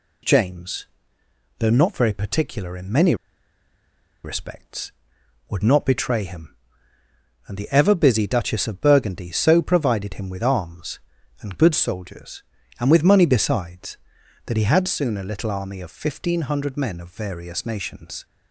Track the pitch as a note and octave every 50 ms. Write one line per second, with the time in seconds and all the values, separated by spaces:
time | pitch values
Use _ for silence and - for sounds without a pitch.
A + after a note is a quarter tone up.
0 | _ _ _ _ - - D3+ B2+ G2+ F2+ F#2 F2 F2 - - - - _ _ _
1 | _ _ _ _ _ _ _ _ _ _ _ _ A2+ A2 A#2 B2+ D#3 G3+ - -
2 | B2+ A2 G2+ - G#2 - - D#3 D3 - - - F#2 F2+ F2+ F2+ F#2 F#2 G#2+ C3+
3 | F3+ F#3 A#2+ - _ _ _ _ _ _ _ _ _ _ _ _ _ _ _ _
4 | _ _ _ _ - D#2 - - - - - - _ _ - - - - _ _
5 | _ _ _ _ _ _ _ _ _ _ G#2+ F#2 G2 A2+ C#3 D3 - - B2+ -
6 | - - B2 A2 G2+ E2+ F2 E2 D#2+ - _ _ _ _ _ _ _ _ _ _
7 | _ _ _ _ _ _ _ _ _ - F#2+ F#2 G2+ - C#3 C#3 D3 F#3+ G#3 E3
8 | - C3+ G#2+ A2 G#2 G2+ - A#2+ - - - - - A2+ G2 - - D3 D3 C#3
9 | - G#2 F2+ F2 F2+ F2+ - - - D#3+ E3 E3+ D#3+ - F3+ E3+ C#3+ C3+ A#2 G#2+
10 | F#2+ G2+ - - G2 F#2+ F#2 F#2 A2 B2+ C3+ A2 E2+ E2+ E2+ E2 - - - -
11 | _ _ _ _ - _ _ _ - G#2 F#2 - D#3+ E3+ D3+ - - B2 G2 F#2
12 | F2+ - - - - - - - _ _ _ _ _ _ _ - A#2+ C3 D#3 D#3+
13 | D3 F#3 G3+ G3 F3+ C#3+ B2+ A2 - - C3+ G#2 F2 F2 F2 F2+ - - - _
14 | _ _ _ _ _ _ _ _ _ - A#2 A2+ G#2+ G2+ C#3 F#3 F#3 - - -
15 | D3 A#2+ G#2+ G2 F#2+ F#2+ G#2+ - - A2 G2+ G2 G2 F#2+ G2 F#2 F#2 - - -
16 | - D3+ - - - F3 F3 E3+ D3+ A#2+ D3 C#3+ C#3 C#3+ C3 C#3+ C#3+ A2 F2 F2
17 | F2 F2 _ - A2 G2+ F2+ E2+ E2+ F2 F2 - - A#2 A2+ G2+ - - - -
18 | D#2 - - - - _ _ _ _ _